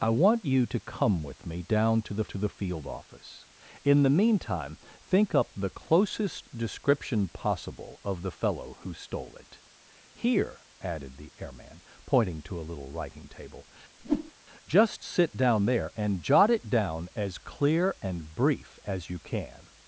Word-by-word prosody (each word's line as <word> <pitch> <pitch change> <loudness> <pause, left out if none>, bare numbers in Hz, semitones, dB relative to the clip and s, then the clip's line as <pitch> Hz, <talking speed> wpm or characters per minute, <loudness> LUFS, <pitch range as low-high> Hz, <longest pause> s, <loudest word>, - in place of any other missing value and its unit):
I 110 - +3
want 200 - +5
you 130 -5 +3
to 120 - -3
come 100 -6 0
with 70 -3 -11
me 85 0 -6
down 110 +4 +3
to 105 - -7
the 110 0 -1
to 100 - -7
the 105 0 0
field 90 -7 -5
office. - - -12 0.4
In 140 0 +6
the 135 - +5
meantime 140 - +2 0.2
think 195 -1 +3
up 145 - +3
the 100 0 -2
closest 190 - 0
description 115 -2 0
possible - - -5
of 95 -3 -3
the 95 -1 -4
fellow - - -3
who - - -8
stole - - -9
it. - - -20 0.5
Here," - - 0 0.2
added 70 -7 -7
the 75 +2 -15
airman - - -13 0.2
pointing 90 - +2
to 85 +2 -7
a 80 - -7
little 75 -4 -10
writing - - -9
table. - - -15 1.0
"Just 220 0 +4
sit 175 -3 +1
down 120 -5 +4
there 120 +2 +1
and 105 -4 -1
jot 200 - +6
it 235 -2 +1
down 90 -8 0
as 100 -4 -3
clear 165 +6 +1
and 85 -5 -6
brief - - 0
as 95 -4 -5
you 90 - -6
can." - - -7
105 Hz, 165 wpm, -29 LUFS, 85-140 Hz, 1.0 s, In